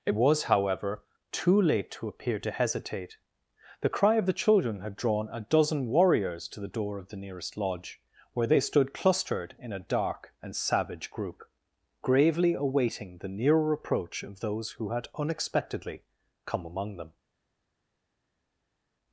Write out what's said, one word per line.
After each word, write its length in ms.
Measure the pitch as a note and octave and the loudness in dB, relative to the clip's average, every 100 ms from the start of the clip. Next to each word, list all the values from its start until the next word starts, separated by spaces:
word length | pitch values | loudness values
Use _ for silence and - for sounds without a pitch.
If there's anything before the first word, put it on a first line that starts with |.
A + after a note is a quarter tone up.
It 120 | - | 0
was, 280 | G#2 C3 D3+ | 2 4 2
however, 600 | - G#2 G2 F#2 G2+ G#2 _ _ _ | 2 2 2 0 -2 -6 _ _ _
too 300 | - - G3+ | -2 4 4
late 300 | F3+ G#2 F#2 | 4 2 -2
to 160 | - A2 | -8 -8
appear 320 | - - G#2+ | -6 -4 -2
to 120 | A2 | -4
hesitate. 680 | - A#2+ - - G2+ F#2 - _ _ _ _ - - | -2 -2 -2 -6 -8 -8 -14 _ _ _ _ -20 -4
The 80 | - | -4
cry 260 | - G#3 | 2 4
of 100 | A3+ | 4
the 80 | F#3 | 0
children 480 | F3+ - G#3+ B2 G2+ | 0 4 4 4 -2
had 140 | G#2 | -6
drawn 340 | G2+ A#2+ G#2+ A2 | -2 0 0 -2
a 100 | A#2 | -8
dozen 460 | G#2 D#3 D3+ D3+ B2 | 2 2 4 0 0
warriors 600 | C#3 F#3 C3+ F#2+ E2+ - | 4 4 4 0 -4 -10
to 100 | - | -8
the 80 | G2+ | -6
door 300 | A#2 G#2 G2+ | -4 -4 -6
of 120 | F#2 | -10
the 80 | G2 | -10
nearest 380 | G2 F2+ - | -10 -10 -10
lodge, 460 | - G2 F2+ - - _ _ _ | -4 -2 -2 -8 -16 _ _ _
where 140 | B2 A#2 | -2 4
they 140 | D3 | 4
stood 340 | - C#3+ C3+ | 4 2 2
clustered 600 | - F#3+ F3+ - G2+ F2 - | 2 2 2 -2 -4 -6 -10
in 120 | A#2+ | -8
a 80 | G2 | -8
dark 540 | F2+ A#2+ F#2+ - - _ | -2 -2 0 -4 -10 _
and 140 | G2 | -10
savage 560 | - - A2 F2+ E2+ - | -6 0 0 0 -6 -10
group, 320 | - F#2+ - - _ _ _ _ _ | -6 -6 -6 -20 _ _ _ _ _
gravely 520 | - C3 D#3 D#3 F3 | 2 6 6 4 2
awaiting 680 | E3 C#3+ C3+ B2 - F#2+ F2+ | 2 2 2 2 -2 -12 -8
the 100 | F#2+ | -8
nearer 440 | G2 C3 D#3+ D#3 | 0 4 4 4
approach 500 | D3+ - A#2+ E2+ - | -2 0 -2 -2 -8
of 160 | B2 G2 | -10 -6
those 320 | A2 G#2+ A2+ | -4 -2 -6
who 180 | - G#2+ | -6 -4
had 180 | A#2+ - | -4 -6
unexpectedly 880 | - D3 D#3 - D3+ - G#2 - D#2 _ _ _ _ - | -6 -4 -4 -2 -2 -2 -6 -6 -10 _ _ _ _ -6
come 180 | G2 | -6
among 320 | E2 F2 G#2 F#2 | -4 -6 -6 -8
them. 160 | D#2+ _ _ _ _ _ _ _ _ _ _ _ _ _ _ _ _ _ _ _ _ | -12 _ _ _ _ _ _ _ _ _ _ _ _ _ _ _ _ _ _ _ _